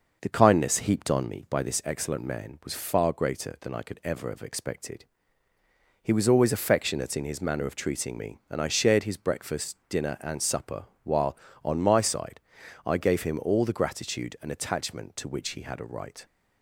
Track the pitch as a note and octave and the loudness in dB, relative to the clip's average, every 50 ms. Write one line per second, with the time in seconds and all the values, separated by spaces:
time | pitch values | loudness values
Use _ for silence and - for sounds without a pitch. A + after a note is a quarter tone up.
0 | _ _ _ _ - - - - A2+ G#2+ G2 E2+ D2 - - - - G#2 G2+ - | _ _ _ _ -8 -6 6 8 10 10 10 8 4 2 0 0 2 2 0 2
1 | - - D2+ C2+ B1+ A1+ G1+ G1+ - _ C#2+ C#2+ C2+ A#1+ - - - D#2 D#2 - | 2 0 2 2 0 -2 -8 -10 -6 _ -2 -2 -2 -2 -4 -4 -4 -4 -4 -4
2 | - - D2 A#1+ A#1 C2 B1+ A1+ G#1 A1 C#2 - - B1+ C2 - - - - F#2 | -4 -4 -4 -4 -4 -4 -6 -6 -8 -12 -14 -14 -12 -12 -10 -10 -6 0 2 4
3 | E2+ E2+ D#2+ - D#2 C2 C2+ - - - - _ - C2 C2 A1+ - - - - | 4 4 2 0 -2 -2 -2 -4 -8 -12 -12 _ -10 -8 -8 -8 -8 -10 -14 -8
4 | - E2 D#2+ B1 B1+ A#1+ G#1 - - - - - _ C2+ - - - - - - | -4 -6 -6 -4 -6 -8 -8 -8 -12 -10 -10 -8 _ -8 -8 -8 -12 -14 -14 -14
5 | - _ _ _ _ _ _ _ _ _ _ _ _ _ _ _ _ _ _ _ | -16 _ _ _ _ _ _ _ _ _ _ _ _ _ _ _ _ _ _ _
6 | _ - A2+ G#2+ G2+ A#2+ B2 B2 B2 A2 G#2+ - - - G#2+ - - - E2 C#2+ | _ 2 2 4 6 6 6 6 6 4 2 -2 4 4 4 4 4 -2 -2 -2
7 | B1+ - - D2+ C#2 D2 D2 C2+ F2+ E2+ D2+ D2 C#2 C#2 - - - D#2+ C#2 - | -4 -4 -4 -6 -4 -4 -6 -4 -2 -2 -2 -2 -2 -4 -4 -4 -4 -4 -4 -2
8 | - - B1 A1+ G#1+ G#1+ G#1+ - _ _ - D#2 D#2 D#2 - - - A2+ G#2+ G#2+ | -6 -6 -6 -8 -10 -10 -12 -16 _ _ -6 -4 -2 0 0 4 6 6 6 6
9 | - G#2+ F#2+ - _ F#2 - - - - D#2 D2 - - - _ _ _ - E2+ | 4 0 -8 -4 _ -2 -2 -2 -4 -6 -6 -6 -6 -8 -10 _ _ _ -2 -2
10 | D2+ D2 C#2 - - D2+ D#2+ C#2+ - - - C#2+ - - - G1+ - _ _ _ | -2 -2 -6 -6 -6 -8 -4 -2 -2 -2 -2 -2 -4 -6 -10 -10 -10 _ _ _
11 | _ D#2 D#2 D2+ C#2+ C#2 - - - - - - - - D#2 E2 F2+ G2+ G#2+ A2+ | _ 0 0 2 2 0 -2 -6 -20 -20 -20 -6 -4 -2 0 2 4 6 4 6
12 | A2 - - - G1+ - - - _ _ _ - - - - - _ - E2 F2+ | 4 2 -2 -4 -6 -8 -14 -18 _ _ _ -20 -20 -20 -20 -8 _ 0 0 2
13 | - G2 F2+ E2+ - E2+ D#2 - - F2 G2+ A2+ A#2 A2+ G#2+ - F2+ - - - | 4 4 2 4 0 -2 -4 -2 0 2 2 2 2 0 0 0 -2 -2 -2 -8
14 | - - - - A#1+ A#1+ - - - D2+ C#2+ - - - F#2 E2 - - - B1 | -8 -8 -6 -6 -6 -8 -10 -12 -10 -10 -8 -8 -4 -4 -4 -4 -4 -6 -8 -10
15 | G#1 G1+ _ - - C#2 C2 B1 - - - - C2+ C2+ C2 - A1+ A1+ A#1+ G#1+ | -12 -10 _ -10 -8 -6 -6 -6 -6 -6 -10 -10 -10 -10 -10 -10 -10 -10 -10 -10
16 | G1+ - _ - - _ _ _ _ _ _ _ | -10 -12 _ -18 -20 _ _ _ _ _ _ _